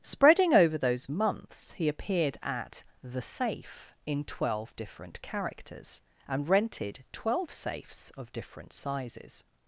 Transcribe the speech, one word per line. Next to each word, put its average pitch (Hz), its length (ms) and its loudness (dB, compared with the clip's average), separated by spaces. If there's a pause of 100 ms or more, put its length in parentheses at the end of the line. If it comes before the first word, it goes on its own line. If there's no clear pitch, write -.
Spreading 330 480 6
over 170 280 8
those 123 280 2
months 175 640 0
he 165 140 -2
appeared 156 540 0
at - 420 -6 (200)
'The 127 180 -4
Safe' - 720 -4 (120)
in 147 180 -2
twelve 113 540 -2
different - 440 -10
characters - 800 -6 (240)
and 143 220 -2
rented 190 640 0
twelve 294 400 -4
safes - 600 -4
of 123 200 -12
different - 400 -10
sizes. - 720 -4 (240)